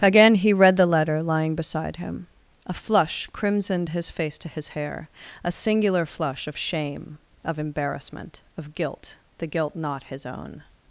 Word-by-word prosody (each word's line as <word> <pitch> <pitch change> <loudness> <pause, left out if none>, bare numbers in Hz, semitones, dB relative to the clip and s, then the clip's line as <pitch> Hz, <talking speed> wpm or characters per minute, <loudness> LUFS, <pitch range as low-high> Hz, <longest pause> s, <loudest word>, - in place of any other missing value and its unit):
Again 215 +3 +9
he 210 +1 +4
read 190 -2 +7
the 185 - +7
letter 155 -2 +2
lying 160 -1 0
beside 155 0 -3
him. 175 0 -9 0.4
A 180 - -5
flush 190 -5 +1
crimsoned 200 -4 -1
his 170 +1 -2
face 155 -2 -4
to 165 - -8
his 155 -1 -7
hair 150 +1 -7 0.3
a 175 - -1
singular 205 -3 +2
flush 145 -4 -5
of 150 - -8
shame, 150 -1 -4 0.3
of 165 -1 -4
embarrassment, 150 -1 -6 0.2
of 150 -1 -11
guilt 160 -6 -6 0.2
the 165 - -6
guilt 155 -1 -3
not 145 -4 -5
his 135 0 -10
own. 125 - -11
160 Hz, 165 wpm, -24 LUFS, 150-185 Hz, 0.4 s, Again